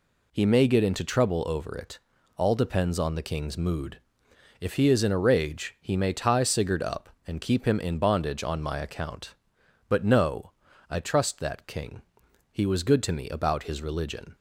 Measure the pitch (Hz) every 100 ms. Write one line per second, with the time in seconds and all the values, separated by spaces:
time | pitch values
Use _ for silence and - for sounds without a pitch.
0 | _ _ _ - 104 120 131 120 107 92
1 | 87 - 117 85 - 78 - - - -
2 | _ _ _ - 95 113 123 95 87 87
3 | 80 80 - 80 73 76 85 80 67 -
4 | _ _ _ _ - _ 92 - 139 123
5 | 107 95 104 113 76 76 - _ - 95
6 | 95 92 120 123 131 - 95 90 - -
7 | - _ - 82 - 123 - 107 87 85
8 | 98 101 76 71 - 80 73 71 71 -
9 | 78 - - _ _ _ _ _ _ 104
10 | 101 123 80 60 - _ _ - _ 87
11 | - 147 - - 76 - - 80 69 -
12 | _ _ _ _ _ - 98 92 87 139
13 | - 78 64 76 78 76 - 73 76 78
14 | 76 - - -